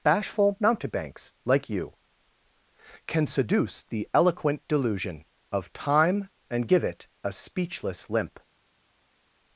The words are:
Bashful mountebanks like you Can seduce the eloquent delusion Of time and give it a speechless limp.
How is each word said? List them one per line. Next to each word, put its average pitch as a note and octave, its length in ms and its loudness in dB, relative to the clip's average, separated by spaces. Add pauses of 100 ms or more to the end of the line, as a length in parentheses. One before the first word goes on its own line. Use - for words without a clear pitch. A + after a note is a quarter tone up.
Bashful G3+ 560 2
mountebanks G#2+ 760 -2 (100)
like C#3 240 2
you F2+ 260 -4 (1080)
Can D#3 220 0
seduce C3 560 0
the G#2+ 320 -6
eloquent D#3+ 520 2
delusion G#2 580 -2 (260)
Of G2 220 -4
time E3+ 580 2 (180)
and A#2+ 220 -2
give F3 160 4
it - 240 -6 (160)
a G2+ 80 -2
speechless - 760 -6
limp. G#2 320 -2 (1160)